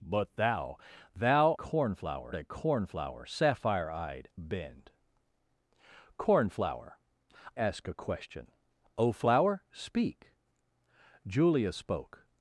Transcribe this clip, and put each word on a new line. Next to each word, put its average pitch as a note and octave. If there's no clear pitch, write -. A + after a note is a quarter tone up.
But G2
thou! G#2
Thou D3
cornflower F2+
a D#2+
cornflower F2+
Sapphire G#2
eyed! D#2
bend! D#2
Cornflower, F#2+
ask G#2+
a F#2
question. -
O A#2
flower, D3
speak" -
Julia A#2+
spoke. -